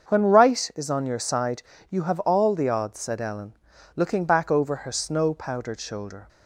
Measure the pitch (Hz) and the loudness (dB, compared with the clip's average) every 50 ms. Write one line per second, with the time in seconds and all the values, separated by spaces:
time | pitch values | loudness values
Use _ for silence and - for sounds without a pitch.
0 | _ - 208 208 208 202 196 214 240 262 247 - - - - - 143 147 143 139 | _ 2 2 2 4 8 8 8 8 8 4 0 -6 -8 -8 -10 -4 -2 -2 -2
1 | 135 131 123 113 - - 135 123 123 123 123 - _ - - - - _ 185 190 | -2 -2 -4 -4 -4 -2 -2 -2 0 -2 -4 -6 _ -20 -20 -20 -14 _ -6 -4
2 | 156 175 180 165 - - 180 196 214 214 208 165 143 127 117 110 107 107 - - | -2 -2 -4 -2 0 2 2 4 2 2 2 0 0 0 0 0 -2 -4 -8 -10
3 | - - 117 110 117 107 104 104 101 107 - _ _ _ _ - - - _ 160 | -6 -6 -6 -6 -6 -8 -8 -8 -12 -14 -16 _ _ _ _ -20 -20 -14 _ -4
4 | 175 - - 190 180 160 170 160 160 - 151 147 143 139 143 - - 131 120 - | -2 -2 0 -2 2 2 2 2 2 2 0 0 2 0 -4 -6 -6 -8 -6 -6
5 | - - 156 156 160 156 156 - - 139 127 123 120 123 113 - - - 113 104 | -6 -4 -2 0 0 0 -2 -4 -8 -6 -6 -6 -6 -8 -10 -10 -10 -10 -10 -10
6 | 104 101 98 98 101 - _ _ _ | -10 -12 -14 -16 -20 -20 _ _ _